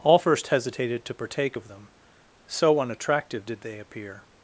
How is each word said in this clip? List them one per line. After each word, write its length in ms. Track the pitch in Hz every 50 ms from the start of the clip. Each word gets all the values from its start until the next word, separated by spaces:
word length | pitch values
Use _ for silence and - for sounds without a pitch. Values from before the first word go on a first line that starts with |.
| -
All 140 | 147 165
first 320 | 175 - 180 151 - -
hesitated 580 | - 151 135 113 123 - - 127 117 120 120 _
to 100 | - 107
partake 420 | - 120 104 - - 139 135 -
of 140 | 117 104
them, 220 | - 98 98 104 - _ _ _ _ _ _ _ _ _ _ _
so 340 | - - - 170 156 156 147
unattractive 680 | 131 123 110 - - - 147 147 - _ - 110 101
did 160 | 110 117 98
they 180 | - 113 107 107
appear. 480 | 104 _ - 113 104 98 95 101 - _ _ _